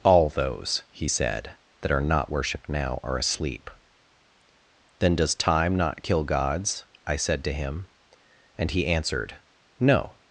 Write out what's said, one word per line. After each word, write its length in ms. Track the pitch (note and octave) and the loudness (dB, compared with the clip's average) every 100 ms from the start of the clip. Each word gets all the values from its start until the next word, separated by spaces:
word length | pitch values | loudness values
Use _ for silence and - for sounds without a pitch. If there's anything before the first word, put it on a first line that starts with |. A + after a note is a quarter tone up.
"All 260 | G2 F2+ D#2 | 8 6 6
those," 540 | D2 C2+ G#1 - - - | 0 -4 -4 -6 -8 -8
he 200 | - D2+ | -6 -4
said, 440 | - B1+ G#1+ - - _ _ | 0 -2 -2 -10 -18 _ _
"that 100 | D2 | -2
are 100 | C#2 | 0
not 300 | C#2+ D#2 - | 2 2 0
worshipped 400 | D2 C#2 - - | -4 -4 -6 -6
now 300 | D2 C2+ B1 | -4 -2 -4
are 140 | - B1+ | -4 -4
asleep." 540 | - - D2+ A#1+ - - _ _ _ _ _ _ _ _ _ _ _ _ | -4 -4 -4 -6 -14 -20 _ _ _ _ _ _ _ _ _ _ _ _
"Then 160 | F2+ | 2
does 200 | E2 D#2 | 4 2
Time 400 | - - D#2+ E2+ | 0 2 2 2
not 280 | F#2 D#2+ - | 2 0 -2
kill 200 | - E2+ | -2 -2
gods?" 640 | D2 C#2+ C#2 D#2+ G2+ - - _ | 0 0 0 -2 -4 -8 -14 _
I 120 | - D2+ | -6 -4
said 260 | - D2+ | -2 -2
to 80 | C#2+ | -2
him 340 | D2 C#2 D#2 F#2 _ _ _ _ _ _ - | -4 -4 -6 -10 _ _ _ _ _ _ -4
and 140 | D#2 | -2
he 160 | F2+ D2+ | 0 2
answered, 480 | E2 D#2 B1+ G#1 - _ _ _ _ | 0 0 -4 -6 -12 _ _ _ _
"No. 340 | B2+ A2 - - _ | 4 4 0 -14 _